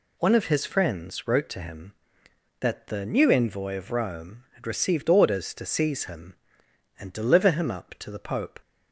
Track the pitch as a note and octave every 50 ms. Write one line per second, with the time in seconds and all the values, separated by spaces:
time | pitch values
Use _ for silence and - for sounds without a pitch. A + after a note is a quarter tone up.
0 | _ _ _ _ - F#3 A3+ A3+ - - D3+ C#3+ - - - G3 F#3 C#3 G2+ F2
1 | E2 F#2 - - - - A#2 C#3 D3 - - G2+ E2 E2+ E2 D#2 E2 G2 _ _
2 | _ _ _ _ _ _ _ _ _ _ _ _ - A#2+ G#2+ _ _ - A2 G2+
3 | G2 G#2 C#3+ B3+ D#4 C#4 D#3+ B2+ A#2+ A2 F#2+ G2 G2 G2 G2 F#2+ F#2 - A#2+ A#2+
4 | A2+ G2 F2 E2 E2 F2 G#2 A#2+ - _ _ - - A#2 G#2+ - - - F3+ C#3+
5 | - - F3 G3+ F3+ - G#2 G2 - - - - F2+ - - - D#3 D#3 C#3+ -
6 | - - E2+ D#2+ E2 F2+ - _ _ _ _ _ _ _ _ _ _ _ _ -
7 | G2+ F#2 - A2 A2 A#2+ D3+ F#3 F#3+ G3 D3 D#3+ E3+ C3+ F#2+ F2 - _ - _
8 | - - G#2 G2+ _ - C#3 A#2 G2 - _ - _ _ _ _ _ _